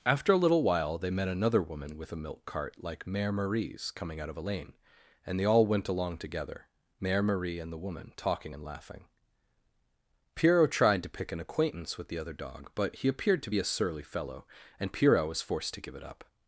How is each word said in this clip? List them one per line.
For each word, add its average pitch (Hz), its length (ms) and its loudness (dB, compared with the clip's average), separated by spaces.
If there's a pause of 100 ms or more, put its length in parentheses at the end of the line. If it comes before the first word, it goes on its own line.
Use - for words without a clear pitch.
After 139 280 4
a 190 40 8
little 170 260 6
while 85 340 2
they 92 140 -2
met 92 160 0
another 101 340 4
woman 78 340 -6
with 78 160 -10
a 82 100 -6
milk 76 240 -8
cart - 340 -6
like 82 260 -8
Mère 101 280 -2
Marie's 101 580 -2
coming 82 280 -6
out 76 100 -6
of - 80 -8
a 82 40 -6
lane, 90 340 -6 (540)
and 92 120 -2
they 95 60 2
all 110 220 6
went 101 220 0
along 90 300 -2
together, 78 480 -8 (360)
Mère 95 220 2
Marie 90 340 -2
and 82 140 -8
the 82 40 -8
woman 92 380 -8
talking 82 400 -4
and 73 100 -10
laughing. - 420 -12 (1300)
Pierrot 165 360 6
tried 101 320 4
to - 60 -10
pick - 240 -8
an 82 80 -6
acquaintance - 560 -4
with 87 120 -10
the 82 100 -4
other 78 160 -6
dog, 69 400 -12
but 101 220 -2
he 135 120 0
appeared 170 340 2
to - 80 -8
be 101 120 0
a 90 40 -2
surly 82 380 -2
fellow, 71 440 -8 (340)
and 101 120 -2
Pierrot 107 360 4
was 80 140 -4
forced - 340 -4
to - 60 -12
give 67 140 -12
it 67 80 -12
up. - 200 -14 (240)